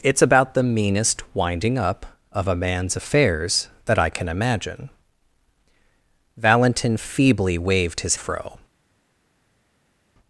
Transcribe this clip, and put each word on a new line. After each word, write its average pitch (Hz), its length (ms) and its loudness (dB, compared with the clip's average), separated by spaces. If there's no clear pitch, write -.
It's 135 200 4
about 135 320 4
the 131 80 0
meanest 110 580 0
winding 90 420 -2
up 104 300 -2
of 95 160 -4
a 92 80 0
man's 90 400 -2
affairs 90 720 0
that 110 140 2
I 82 100 2
can - 180 -6
imagine!" 104 640 -4
Valentin 117 640 2
feebly 101 640 2
waved 90 400 0
his - 180 -2
fro. - 420 -10